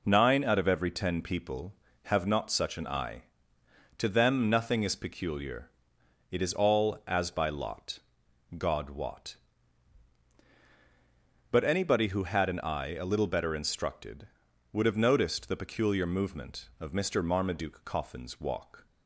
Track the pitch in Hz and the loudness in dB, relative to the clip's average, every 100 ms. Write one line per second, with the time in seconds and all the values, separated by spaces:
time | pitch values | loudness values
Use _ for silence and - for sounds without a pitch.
0 | - 101 120 139 135 101 90 90 87 - | 6 6 6 4 4 2 4 2 0 0
1 | 95 85 78 87 - 65 87 - _ _ | 0 -2 -2 -6 -4 -8 -8 -14 _ _
2 | - 104 92 107 - - 80 - 82 69 | 0 0 2 0 0 -2 -2 -4 -6 -4
3 | 60 58 _ _ _ _ _ - _ - | -6 -10 _ _ _ _ _ -20 _ -4
4 | 113 104 120 135 107 113 113 117 101 - | 0 4 4 4 2 2 2 0 0 -4
5 | 95 - 87 73 69 60 60 _ _ _ | -8 -6 -4 -4 -6 -10 -14 _ _ _
6 | _ _ _ 90 90 - 104 107 107 - | _ _ _ -4 -2 2 4 4 2 -2
7 | - 90 85 - 78 73 57 52 - - | -2 -2 -2 -2 -2 -2 -6 -8 -12 -16
8 | _ _ _ _ _ 85 87 76 71 69 | _ _ _ _ _ -4 -2 -2 -4 -6
9 | 67 - - - _ _ _ _ _ - | -8 -8 -18 -20 _ _ _ _ _ -20
10 | - _ _ _ _ _ _ _ _ _ | -20 _ _ _ _ _ _ _ _ _
11 | _ _ _ _ _ 120 131 170 175 123 | _ _ _ _ _ 2 4 0 2 2
12 | 107 98 90 101 92 90 78 73 69 80 | 2 0 0 2 2 0 -4 -4 -6 -6
13 | 92 104 101 87 82 78 76 - 76 - | -2 0 2 0 0 -4 -4 -4 -6 -6
14 | 55 64 - _ _ _ _ 104 113 104 | -16 -16 -20 _ _ _ _ 2 2 4
15 | 117 139 87 - - - 95 - 107 98 | 4 4 2 -2 -6 -6 -6 -2 0 2
16 | 87 92 98 - 60 - - - 80 90 | 0 0 -2 -4 -12 -14 -18 -12 -6 -4
17 | 98 107 85 90 92 82 78 - - 85 | -2 -2 0 0 0 -4 -8 -10 -6 -6
18 | - - 62 - 71 62 - - _ _ | -6 -12 -14 -8 -6 -6 -10 -20 _ _